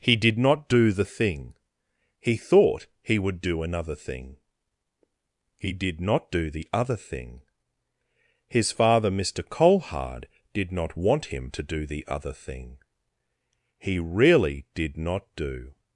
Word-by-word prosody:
He 120 - +6
did 115 0 +4
not 145 +5 +3
do 120 -3 +5
the 100 0 -1
thing, 75 - -3 0.6
he 120 -1 0
thought 185 - +4 0.2
he 110 -2 +1
would 95 -2 -3
do 85 -2 -3
another 85 -1 -5
thing, 65 +1 -12 1.2
he 95 -2 -5
did 95 -3 -5
not 105 +5 0
do 85 -3 -2
the 80 +1 -10
other - - 0
thing, - - -12 1.0
his 110 -5 +2
father 115 -2 +4
Mister 95 -1 -3
Colhard 145 - +2 0.3
did 100 -3 -3
not 80 -3 -5
want 105 - +2
him 65 -2 -9
to - - -7
do 75 0 -6
the 75 0 -8
other - - -7
thing. 65 +1 -15 1.0
He 95 -2 -3
really 85 - +4
did 80 -3 -5
not 90 +4 -5
do 65 0 -9
90 Hz, 145 wpm, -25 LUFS, 75-110 Hz, 1.2 s, He